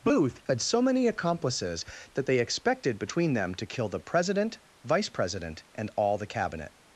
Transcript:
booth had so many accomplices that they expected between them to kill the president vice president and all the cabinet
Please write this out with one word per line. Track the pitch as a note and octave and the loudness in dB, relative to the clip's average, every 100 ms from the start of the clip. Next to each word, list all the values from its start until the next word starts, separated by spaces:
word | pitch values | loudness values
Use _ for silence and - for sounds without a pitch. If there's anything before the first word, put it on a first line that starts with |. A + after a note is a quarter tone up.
booth | A3+ C#4 C3+ - - | 6 4 4 0 -2
had | C3 | -2
so | - A#3 | 2 4
many | B3+ B3+ A#3+ | 4 4 2
accomplices | - E3+ E3+ C3+ - F#2 E2+ - - - | 2 0 0 0 -2 -4 -6 -8 -16 -6
that | - | -4
they | C3 C3 | 2 2
expected | A#2 - - B3+ C#3+ G2+ | 2 0 0 0 -2 -2
between | G#2 - E3+ | -4 0 2
them | A#2+ F2+ | 2 0
to | F2+ G#2 | -4 -8
kill | - G#2+ | -4 -4
the | F#2 | -4
president | - E3+ F3+ G3 A3 - - _ | 0 0 2 0 -2 -6 -20 _
vice | A#2+ E3+ G#3+ | -2 0 0
president | - F#2+ F#2+ E2+ D#2+ - - | -2 -2 -2 -8 -10 -12 -8
and | G#2+ | -6
all | - G#2 G#2 | 0 0 0
the | G#2 | -4
cabinet | A2+ F2 E2+ D2+ - _ | -4 -4 -4 -12 -16 _